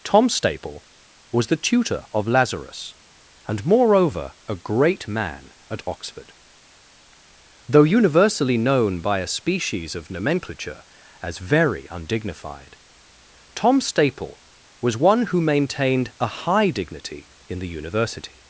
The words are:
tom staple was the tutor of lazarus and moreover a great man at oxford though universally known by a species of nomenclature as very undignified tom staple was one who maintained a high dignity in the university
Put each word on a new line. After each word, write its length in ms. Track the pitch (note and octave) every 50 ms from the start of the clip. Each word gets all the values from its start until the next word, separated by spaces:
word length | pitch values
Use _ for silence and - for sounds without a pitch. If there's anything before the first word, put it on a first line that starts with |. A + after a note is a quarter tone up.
| _
tom 260 | - - G#3 B3 A#3
staple 540 | - - - F#2+ D2+ - - D2+ D2 D2 _ _ _ _ _ _ _ _ _ _
was 160 | - A#2 A#2
the 140 | - E3 D#3
tutor 440 | - - A#3+ B3 A3+ - G#2 - - -
of 160 | - G#2+ G2+
lazarus 680 | G#2+ A#2+ C3 B2+ - - D#2+ C2+ - - - - - - - - - - - - - - - -
and 180 | - A2 G#2+ G2+
moreover 680 | D3+ G#3 B3 B3 A3 G#3 F#3+ F3+ D3+ A2+ E2+ C#2+ C2 - _ _
a 80 | - G#2+
great 520 | F2 - - G#2 A#2+ C#3 E3+ F#3+ - -
man 460 | - G#2 A2+ G#2 E2 C#2+ C#2 C2+ - - _ - _
at 120 | G#2 G#2 -
oxford 460 | F#2 E2+ - - - - - - - - _ _ _ _ _ _ _ _ _ _ - _ _ _ _ _ _ _ _ - - _ _ _ - -
though 160 | - B2 D3+ D3+
universally 760 | D#3 F#3 B3 A3+ E3+ C#3 E3 G3 G#3+ - - C#3+ B2+ B2
known 440 | A2+ A2+ C3 C#3 C3 A2+ G2+ F#2 F2
by 180 | E2 G2+ G2+ F#2+
a 80 | F2+
species 680 | - - - - E3+ F#3 F#3 - - - F#2 E2 D#2+ -
of 160 | F2 D#2+ -
nomenclature 720 | F#2 F2 G2 C3+ E3+ F3+ - - - - - - - - - _ - - - - - - -
as 160 | E2+ E2 -
very 480 | F#2 F2+ C3+ D#3+ E3+ C#3 G2 C#2 C2+ -
undignified 880 | E2+ F2 E2 D#2 - A2+ G#2+ A#2+ - - - E2 C#2+ C#2+ C#2 - - _ _ _ - - - - _ _ _ - - - - _ -
tom 260 | - - A#3 C4+ C4+
staple 580 | - - - - D3+ C3+ - - D#2 C#2 - - _ _ _ _ _ _ _ _
was 160 | - B2 G#2+
one 300 | A2+ D3 F#3 G#3+ A#3+ A#3+
who 140 | - - F3+
maintained 720 | E3 D#3 D3 D3 C#3+ C3+ - - C#3 C3 C3 B2+ B2+ - - -
a 60 | B2
high 420 | G#2+ - - - D#3+ F#3 G#3+ G#3+ F#3+
dignity 600 | B2+ G#2 F2 - - C#2+ - - D2 D2 - _ - - -
in 120 | - F#2 F#2
the 80 | F#2
university 760 | F2+ E2+ D#2 D2 E2 F#2+ G#2+ A#2 G#2+ - - - - - - _